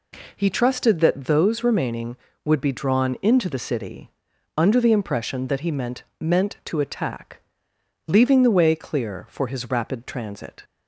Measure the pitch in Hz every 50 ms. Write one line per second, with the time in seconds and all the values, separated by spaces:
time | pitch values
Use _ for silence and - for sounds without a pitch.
0 | _ _ - - - - - _ 196 196 - - 240 262 262 - - 240 190 160
1 | 165 151 - 139 131 - 151 151 170 208 226 - - 240 233 190 135 120 117 117
2 | 117 117 120 _ _ _ _ _ _ 151 156 143 - 143 127 - - 135 131 131
3 | 131 127 127 - - 208 247 254 - 175 135 123 - - 127 110 110 90 - -
4 | - - _ _ _ _ _ _ _ _ _ - 165 190 214 254 233 233 220 208
5 | 190 - 147 120 113 - - 127 131 127 143 131 151 175 151 139 123 120 123 -
6 | - _ _ _ 156 160 175 180 196 202 - _ _ - - 151 143 - - -
7 | 175 123 - - - _ - _ _ _ _ _ _ _ _ _ _ _ _ _
8 | _ - 160 214 247 233 277 262 254 247 208 180 165 160 160 156 - - - 139
9 | 120 107 98 90 110 _ _ - 135 117 135 123 117 113 127 120 110 _ 131 120
10 | - - - 131 113 104 101 - - - _ - - _ _ _ _